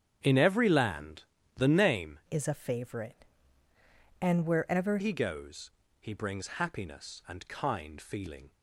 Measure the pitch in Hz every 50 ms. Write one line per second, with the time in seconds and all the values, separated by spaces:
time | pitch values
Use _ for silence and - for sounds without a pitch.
0 | _ _ _ _ - 143 131 131 147 196 185 226 240 214 165 143 123 104 82 73
1 | 73 78 78 - - _ _ _ _ _ _ - 131 139 156 180 214 185 123 95
2 | 85 78 73 - _ _ 165 156 - 156 143 - - - 123 120 123 - - 117
3 | 107 120 - _ - _ _ _ _ _ _ _ _ _ _ _ _ _ _ _
4 | _ _ _ _ 185 180 175 170 160 165 165 160 - - 175 180 185 208 208 202
5 | 190 220 180 139 123 95 78 73 71 73 73 - - - _ _ _ _ _ _
6 | _ 110 107 - 110 98 98 98 92 - - - 175 170 - - 98 80 73 69
7 | - - - - _ - 87 92 - - - - - 143 117 90 76 76 78 -
8 | - - - 107 95 87 73 67 69 69 _ _